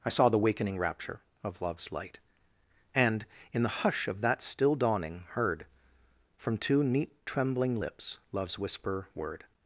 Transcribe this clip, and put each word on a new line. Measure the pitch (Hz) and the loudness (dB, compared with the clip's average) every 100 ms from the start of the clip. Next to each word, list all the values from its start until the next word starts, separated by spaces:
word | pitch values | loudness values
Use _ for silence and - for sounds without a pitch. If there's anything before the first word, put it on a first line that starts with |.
I | 123 | 2
saw | - 123 | 6 6
the | 110 | 6
wakening | 110 104 104 95 | 4 2 -2 0
rapture | 87 - - - _ _ | -2 -4 -10 -12 _ _
of | 104 92 | -10 -4
love's | 90 80 - | -6 -4 -6
light, | 76 95 - _ _ _ _ _ _ _ | -8 -8 -18 _ _ _ _ _ _ _
And, | 135 120 110 - - - | 2 2 2 -6 -20 -4
in | 123 | 0
the | 120 | 0
hush | - 208 - - | 2 0 0 -6
of | 98 | -2
that | 117 131 | 0 0
still | - - 135 | -4 2 2
dawning, | 147 123 104 80 87 87 | 4 2 0 -4 -10 -10
heard | - 110 80 - _ _ _ _ _ _ _ | -2 -2 -4 -10 _ _ _ _ _ _ _
From | - 110 | -4 -2
two | - 143 | 2 4
neat | 139 131 - _ | 4 2 0 _
trembling | - - 131 123 127 117 | -6 -2 0 0 0 0
lips | 80 - - - _ | -4 -6 -10 -10 _
love's | 98 95 - | -6 -4 -4
whisper | 98 - - 95 95 | -4 -4 -4 -4 -6
word. | - 78 80 - _ | -8 -8 -8 -16 _